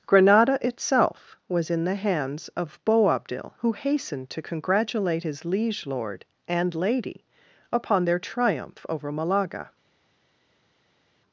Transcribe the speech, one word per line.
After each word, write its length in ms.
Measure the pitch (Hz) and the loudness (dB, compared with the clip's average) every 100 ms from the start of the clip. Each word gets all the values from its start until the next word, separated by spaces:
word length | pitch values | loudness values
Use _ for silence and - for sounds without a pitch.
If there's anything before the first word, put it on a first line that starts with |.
| - | 6
Granada 500 | 196 190 208 240 269 | 6 8 8 6 2
itself 720 | 247 - - 262 185 - - - _ | -2 -6 0 2 2 0 -20 -20 _
was 200 | 175 160 | -2 0
in 140 | 165 | -2
the 140 | 170 196 | 0 -2
hands 500 | 208 170 135 147 - | 0 0 -2 -6 -8
of 240 | - 165 - | -6 -8 -4
Boabdil, 680 | - 226 202 127 - 123 - _ | 2 4 4 2 -2 -8 -8 _
who 140 | 233 | -4
hastened 560 | - 277 285 - 135 131 | -2 -2 -2 -2 -8 -8
to 120 | - | -10
congratulate 840 | - 160 165 196 220 226 190 165 | -6 -6 0 0 0 -2 0 -2
his 240 | 165 143 | -4 -6
liege 420 | 170 196 226 208 139 | -4 -2 -2 -4 -6
lord 400 | 131 110 95 - _ - | -4 -4 -8 -14 _ -4
and 260 | 175 180 | -2 -2
lady 500 | 156 185 262 - - _ _ _ _ _ | 0 -2 -2 -4 -12 _ _ _ _ _
upon 320 | 240 - 196 | -4 2 2
their 160 | 175 175 | 2 0
triumph 640 | - - 240 143 82 - - | -2 -2 0 0 -6 -12 -6
over 220 | 160 143 | -6 -4
Malaga. 580 | 147 165 196 185 104 73 _ _ _ _ _ _ _ _ _ _ _ _ _ _ _ _ | -4 0 0 0 -6 -12 _ _ _ _ _ _ _ _ _ _ _ _ _ _ _ _